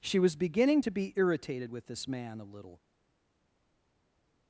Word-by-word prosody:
She 195 Hz, -, 0 dB
was 185 Hz, -3 st, +4 dB
beginning 235 Hz, -, +4 dB
to 230 Hz, -4 st, -3 dB
be 195 Hz, 0 st, -4 dB
irritated 150 Hz, -, 0 dB
with 120 Hz, -1 st, -12 dB
this 120 Hz, +1 st, -8 dB
man 120 Hz, -4 st, -8 dB
a -, -, -14 dB
little. 100 Hz, -4 st, -19 dB
145 Hz, 145 wpm, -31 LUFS, 115-190 Hz, -, was